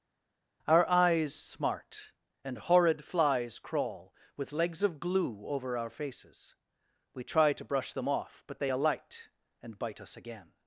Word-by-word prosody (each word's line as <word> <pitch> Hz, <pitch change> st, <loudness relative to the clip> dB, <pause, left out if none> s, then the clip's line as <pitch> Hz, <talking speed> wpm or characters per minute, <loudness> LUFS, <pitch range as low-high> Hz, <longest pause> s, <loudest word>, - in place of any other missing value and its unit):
Our 165 Hz, +2 st, +7 dB
eyes 175 Hz, -4 st, +4 dB
smart, -, -, -2 dB, 0.3 s
and 130 Hz, -4 st, -6 dB
horrid 170 Hz, 0 st, +5 dB
flies 140 Hz, -, +1 dB
crawl -, -, -4 dB, 0.2 s
with 140 Hz, 0 st, -6 dB
legs 165 Hz, +3 st, 0 dB
of 175 Hz, -8 st, +1 dB
glue 175 Hz, -, -1 dB
over 130 Hz, -3 st, -3 dB
our 115 Hz, -1 st, -3 dB
faces. 145 Hz, +1 st, -6 dB, 0.6 s
We 125 Hz, -, -7 dB
try 155 Hz, +2 st, +5 dB
to -, -, -9 dB
brush 135 Hz, -2 st, -1 dB
them 135 Hz, +1 st, -3 dB
off 140 Hz, -, -3 dB
but 140 Hz, -, -11 dB
they 140 Hz, -2 st, 0 dB
alight 140 Hz, +4 st, -1 dB, 0.3 s
and 115 Hz, -3 st, -12 dB
bite 110 Hz, -1 st, -5 dB
us -, -, -2 dB
again. 110 Hz, -8 st, -13 dB
145 Hz, 150 wpm, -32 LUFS, 125-165 Hz, 0.6 s, Our